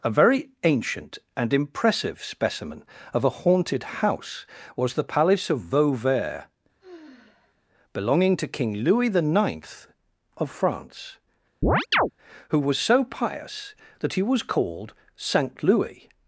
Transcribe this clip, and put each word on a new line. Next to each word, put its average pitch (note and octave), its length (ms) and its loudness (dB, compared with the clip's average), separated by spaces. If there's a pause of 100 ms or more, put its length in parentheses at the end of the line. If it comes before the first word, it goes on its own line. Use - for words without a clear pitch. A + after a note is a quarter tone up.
A A#2 60 0
very F#3+ 400 4 (140)
ancient B2 560 0 (180)
and A#2+ 160 0
impressive D3 680 0
specimen - 640 -6 (280)
of A#2 100 0
a - 220 0
haunted F3 560 2
house - 460 -4 (280)
was B2 200 -2
the D3 80 0
palace F3+ 480 2
of C#3 80 0
Vauvert, A2+ 880 0 (1500)
belonging E3 420 2
to D3 200 -8
King A2 180 -2
Louis F#3+ 340 2
the F#3 140 2
Ninth, D3+ 640 -2 (500)
of D3 140 -4
France, - 680 -6 (1300)
who D3+ 100 2
was C#3 200 0
so B3+ 260 2
pious - 720 -8 (260)
that - 120 -2
he F#3 100 0
was A#3+ 200 0
called G2+ 500 -4 (240)
Saint - 460 -2
Louis. F3 460 0 (180)